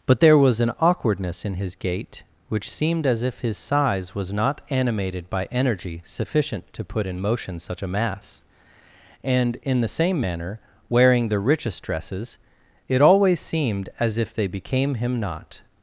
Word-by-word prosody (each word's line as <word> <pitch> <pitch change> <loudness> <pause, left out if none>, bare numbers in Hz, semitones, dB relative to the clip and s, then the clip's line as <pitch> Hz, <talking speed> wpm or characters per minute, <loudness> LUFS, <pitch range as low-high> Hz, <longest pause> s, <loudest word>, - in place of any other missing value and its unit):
But 130 -3 +5
there 155 -2 +9
was 130 -5 +5
an 120 0 +2
awkwardness 105 - +1
in 100 -2 -3
his 95 0 -5
gait 90 -1 -6 0.3
which 105 -1 -3
seemed 160 0 0
as 120 -3 +2
if 125 -1 -3
his 115 -5 -2
size 110 -11 0
was 100 -1 -5
not 110 +8 0
animated 100 - -2
by 95 0 -2
energy 105 -10 -2
sufficient 105 - -2
to 110 - -7
put 105 +1 -4
in 90 0 -6
motion 100 -4 -2
such 90 +2 -8
a 100 - -4
mass; 100 +1 -4 0.8
and 125 -2 +1
in 130 -2 0
the 115 - +1
same 165 - +1
manner, 90 -1 -4 0.3
wearing 120 -1 +5
the 105 -1 +1
richest 120 - 0
dresses, 95 +8 -6 0.5
it 130 +2 +2
always 185 +1 +7
seemed 115 - -1
as 115 -2 0
if 115 - -2
they 105 -3 -1
became 130 +9 -2
him 120 +1 -2
not. 105 - -7
115 Hz, 170 wpm, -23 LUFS, 95-130 Hz, 0.8 s, there